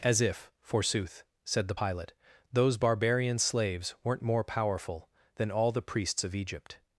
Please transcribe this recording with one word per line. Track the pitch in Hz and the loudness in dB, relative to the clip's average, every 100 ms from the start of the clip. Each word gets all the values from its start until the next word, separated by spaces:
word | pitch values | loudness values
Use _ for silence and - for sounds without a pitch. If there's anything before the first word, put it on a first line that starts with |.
As | 123 110 | 4 4
if, | 113 - - _ | 2 0 -12 _
forsooth, | - 113 - 110 92 - - _ | -2 0 2 -2 -4 -10 -20 _
said | - 117 95 | -2 -2 -2
the | |
pilot, | 101 101 90 82 _ _ - _ | -2 -2 -2 -8 _ _ -20 _
those | 123 131 113 | 4 4 4
barbarian | 120 110 113 123 123 120 | 2 4 2 2 0 0
slaves | - 120 104 90 90 - | 0 2 0 -2 -8 -6
weren't | 120 127 | -4 -2
more | 117 113 | 0 0
powerful | 107 - 107 95 - 82 - _ _ - | 0 0 0 -2 -4 -10 -12 _ _ -6
than | 107 | -2
all | 104 117 | 2 0
the | 117 | 0
priests | - 113 92 - | -4 -4 -2 -4
of | 95 | -4
Egypt. | 98 95 80 - - _ | -4 -6 -10 -14 -20 _